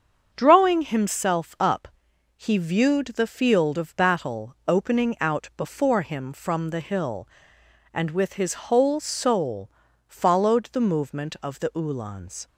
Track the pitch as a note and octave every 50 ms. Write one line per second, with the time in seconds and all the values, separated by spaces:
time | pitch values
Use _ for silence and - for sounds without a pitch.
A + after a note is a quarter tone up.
0 | _ _ _ _ _ _ _ - A#3+ C#4+ E4 F#4+ F#4+ F#4 F4+ E4 D4 - G#3+ A3+
1 | G#3 G3 - - - G3 F3 E3+ D#3+ - - _ F#3+ F3 G2+ - - - _ _
2 | _ _ _ _ _ _ _ _ - - G#3+ F#3+ E3+ D#3+ F3+ G#3 B3 C#4 C#4+ C#4+
3 | C4+ - A3+ - A#3 A3+ - - B3+ B3 A3 F3+ D#3 D3+ C#3+ E3 D#3+ - _ -
4 | F#3 F#3 F3+ E3 - C#3+ A#2 A2 A2 A#2+ - _ _ - F3 G3 - - A#3+ A#3+
5 | A#3+ A#3 A3+ _ - D#3+ D3+ C#3+ - - _ - D#3 - - - C#4+ C4+ B3 G#3
6 | D#3+ - D#3 C3+ C3 C3 C#3+ - - - E3 E3 E3 D#3+ D#3+ E3 D3 - G3+ F#3+
7 | E3 B2+ A2 F#2 - _ _ _ _ _ _ _ _ _ _ _ _ _ - F3+
8 | E3 D#3+ D#3 F#3 G3 - - - F#3+ E3+ - - - - A#3+ A#3+ C4+ C#4+ C#4+ D4+
9 | - - - - - B3+ A#3 G3 D#3 B2+ A2 G2 G2 - _ _ _ _ _ _
10 | _ _ - - - F#3 F3 F#3 G3+ G#3+ A3+ A#3+ A3 - - C4 A#3+ G3+ E3+ D3+
11 | C#3+ - - C#3+ D3 D#3 - - - C#3+ C3+ - - - _ E3 D#3+ D3+ C#3 B2
12 | A2 G#2 G2+ F#2+ F#2+ G2+ - - - _ _